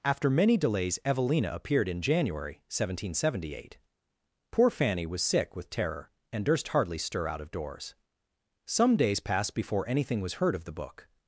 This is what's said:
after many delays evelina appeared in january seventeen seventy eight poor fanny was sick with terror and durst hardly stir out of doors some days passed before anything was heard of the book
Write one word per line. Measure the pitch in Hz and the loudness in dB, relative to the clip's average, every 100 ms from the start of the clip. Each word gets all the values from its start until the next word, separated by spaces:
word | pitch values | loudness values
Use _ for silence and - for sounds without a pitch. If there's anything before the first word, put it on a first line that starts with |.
after | 139 139 139 | -2 0 2
many | 135 214 226 | 4 4 4
delays | 143 101 92 - | 2 2 0 -2
evelina | 139 131 127 156 95 | -2 0 2 2 0
appeared | 87 - 139 92 | -4 0 2 2
in | 87 | -2
january | 87 165 127 76 73 - _ | 0 2 0 -2 -8 -12 _
seventeen | - 101 92 98 | -4 -2 -2 -4
seventy | 80 156 117 78 | -2 -2 -2 -6
eight | 69 - - _ _ _ _ _ _ _ | -10 -14 -20 _ _ _ _ _ _ _
poor | - 240 | 4 4
fanny | - 127 90 | 4 0 0
was | 82 87 | -2 -2
sick | - 170 - | 0 0 0
with | 92 - | -8 -6
terror | - 87 80 - _ _ | -4 -4 -4 -12 _ _
and | 110 | -2
durst | 104 160 - | 0 0 2
hardly | 147 92 82 | 0 0 -4
stir | - 95 80 | -4 -4 -4
out | 78 | -4
of | 76 | -8
doors | 90 73 67 - _ _ _ _ _ _ _ | -8 -8 -10 -14 _ _ _ _ _ _ _
some | - - 247 | -6 2 4
days | 220 113 101 | 6 4 2
passed | - 95 - | 0 0 0
before | - - 104 85 | -4 -2 -2 0
anything | 135 139 113 | -2 0 -2
was | 92 | -4
heard | - 180 | 0 0
of | 90 | 0
the | 82 80 | -6 -10
book | 69 - - _ | -10 -12 -20 _